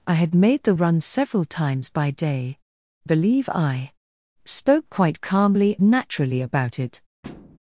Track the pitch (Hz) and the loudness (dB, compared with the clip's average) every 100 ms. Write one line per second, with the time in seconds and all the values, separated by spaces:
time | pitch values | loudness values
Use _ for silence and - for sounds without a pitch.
0 | - 165 170 175 208 285 - 170 170 165 | 0 0 2 4 4 2 0 0 2 0
1 | - - 277 208 160 - 147 135 127 160 | 0 -2 -2 -2 -4 -4 -2 -2 -4 -4
2 | 147 143 160 135 127 139 _ _ _ _ | -4 -4 -4 -4 -6 -12 _ _ _ _
3 | - 160 185 262 254 - 151 131 135 _ | -2 0 2 0 -2 -2 0 -2 -8 _
4 | _ _ _ _ - - - 302 - - | _ _ _ _ -4 0 2 2 0 0
5 | 170 - - 190 202 196 202 202 202 254 | 0 0 -2 2 2 4 2 2 2 2
6 | - - 135 127 127 143 123 - 123 - | -2 -4 -2 -2 -2 -2 -2 -4 -8 -8
7 | _ _ - - - _ _ | _ _ -18 -18 -20 _ _